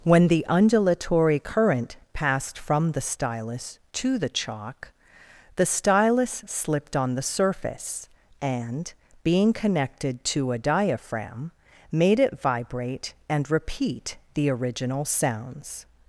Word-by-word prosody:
When 170 0 +7
the 165 -3 +3
undulatory 175 -5 +4
current 165 - 0 0.2
passed 135 -3 -1
from 150 +2 +1
the 135 -3 -4
stylus 115 0 -5
to 260 0 0
the - - -2
chalk, - - -6 0.7
the 185 - +4
stylus 225 +8 +3
slipped 150 -6 -3
on 130 -2 0
the 135 - -3
surface, 190 +6 -2 0.3
and, 130 +3 -5 0.3
being 190 +7 +5
connected 140 - -2
to 135 -4 0
a 120 - -2
diaphragm, 125 - -2 0.4
made 175 +7 +5
it 270 -1 +2
vibrate 125 0 -4
and 150 -2 -1
repeat 225 - -3 0.2
the 145 -1 +2
original 130 +2 -3
sounds. 130 -1 -2
150 Hz, 115 wpm, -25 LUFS, 130-180 Hz, 0.7 s, When